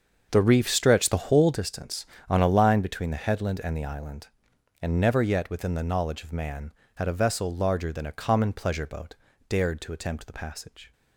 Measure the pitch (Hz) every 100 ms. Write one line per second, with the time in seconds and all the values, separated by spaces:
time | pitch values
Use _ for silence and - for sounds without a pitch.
0 | _ _ _ 104 101 123 117 - 135 113
1 | - 101 - 139 160 - 92 - - -
2 | - - - 92 90 98 107 107 92 -
3 | 85 78 - 107 104 92 85 80 71 73
4 | 76 71 - _ _ _ _ _ 85 85
5 | 107 127 110 98 - 87 92 85 82 92
6 | 82 78 78 82 76 71 73 _ _ -
7 | 90 87 113 - 92 87 95 92 85 78
8 | 76 - - 110 107 - 95 80 73 -
9 | 80 - _ _ _ 98 90 78 - 82
10 | 92 80 - - 80 - - - - _
11 | _